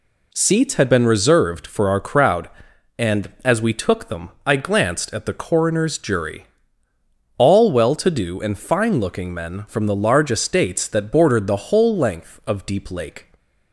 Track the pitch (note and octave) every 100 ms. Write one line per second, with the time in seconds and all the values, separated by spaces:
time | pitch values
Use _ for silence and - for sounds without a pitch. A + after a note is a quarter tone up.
0 | _ _ _ - - G#3 C4 - C3 B2+
1 | A#2 A2 G#2+ E3 F2 E2+ - - G2+ G2
2 | - C#3+ B2+ E2+ - - - _ _ -
3 | A#2 G#2 G2 - B2+ A#2 A#2 A2+ - A3+
4 | - E2+ F2 _ - C#3+ C3+ G#3 G2 F2
5 | - A2 - - - E3 E3 D#3+ D#3+ -
6 | - F#2 D#2+ E2 _ _ _ _ _ _
7 | _ _ _ - B2+ G3+ A3+ B2 A#2 D#3
8 | F#3+ D3 F2 F2+ G#2+ G2+ - E3+ A3+ D#3+
9 | F#2 - F2+ F2 E2 F#2+ G#2 A2 G#2+ G2+
10 | G#2 C#3 D3+ A2+ - F3+ A2 - - G#2+
11 | G#2 D3+ E3 A#2 G2 G2+ - G#3+ A#3 G#3
12 | A#2+ E2 - - - G2+ - G2 - F2+
13 | D#2 - _ _ _ _ _